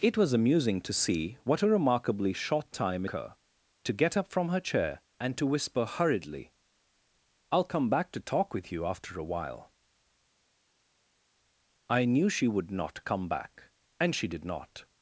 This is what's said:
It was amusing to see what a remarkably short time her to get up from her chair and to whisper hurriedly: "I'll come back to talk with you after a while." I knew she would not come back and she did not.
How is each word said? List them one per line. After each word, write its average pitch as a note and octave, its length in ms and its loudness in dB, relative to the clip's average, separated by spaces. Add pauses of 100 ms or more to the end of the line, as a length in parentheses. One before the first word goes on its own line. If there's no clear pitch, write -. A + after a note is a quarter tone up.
It A3 160 2
was F3 160 4
amusing A#2 480 4
to - 120 -6
see F2+ 500 0
what D3 180 0
a G#3 80 4
remarkably A#2+ 640 2
short - 380 -2
time F#2 380 -2
her A#1 260 -8 (480)
to - 80 -2
get D3+ 240 2
up G3 120 0
from F3+ 200 0
her F3+ 140 0
chair D#2+ 420 -2 (180)
and B2+ 180 -4
to C#3 140 0
whisper C3+ 340 0
hurriedly: E2 640 -2 (1000)
"I'll F3+ 160 2
come C3+ 220 0
back D3 220 0
to A2+ 80 -8
talk - 340 -2
with F2+ 180 -6
you E2 140 -4
after F2+ 320 -6
a D#2+ 80 -6
while." D#2+ 460 -6 (2250)
I B2 160 4
knew C3 220 4
she G3 200 2
would G2+ 240 0
not F2+ 340 -6
come F#2+ 240 -2
back - 400 -6 (300)
and F3 160 0
she - 120 -4
did E2 180 -8
not. E2+ 400 -10 (160)